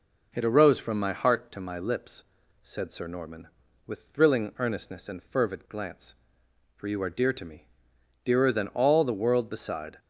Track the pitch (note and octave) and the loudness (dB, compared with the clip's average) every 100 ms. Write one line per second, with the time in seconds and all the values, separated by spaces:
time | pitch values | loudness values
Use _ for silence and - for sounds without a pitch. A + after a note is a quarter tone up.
0 | _ _ _ - A2+ B2+ D3+ C3 - G#2+ | _ _ _ -2 4 8 8 6 0 -2
1 | G2 F#2 B2+ A#2 - G2 F#2 F2 G2 A#2 | -2 0 2 2 -2 -10 -8 -6 -4 -4
2 | - - _ _ _ _ - - F2+ - | -6 -18 _ _ _ _ -12 -8 -8 -8
3 | E2+ F2 E2 E2 D#2+ _ _ _ - G#2 | -8 -8 -10 -14 -18 _ _ _ -12 -12
4 | - - D#3 B2+ G#2+ - B2 G2+ - F#2 | -12 4 4 4 -2 -4 -4 -4 -8 -12
5 | - F2+ - C3+ A2 F#2 _ G#2+ F#2+ - | -10 -12 -6 -2 -2 -4 _ -8 -8 -10
6 | - _ _ _ _ _ _ _ G#2 G#2 | -18 _ _ _ _ _ _ _ -6 -2
7 | F#2 F2+ B2+ B2+ E2 D#2 _ _ _ _ | -4 0 0 0 -10 -16 _ _ _ _
8 | _ _ - B2 C3 A2 G2 - C3+ D#3+ | _ _ 0 4 4 2 -4 0 4 4
9 | C3+ G2+ A#2 B2 A2 G#2 - E2 D#2 - | 2 0 2 0 0 -8 -6 -6 -8 -14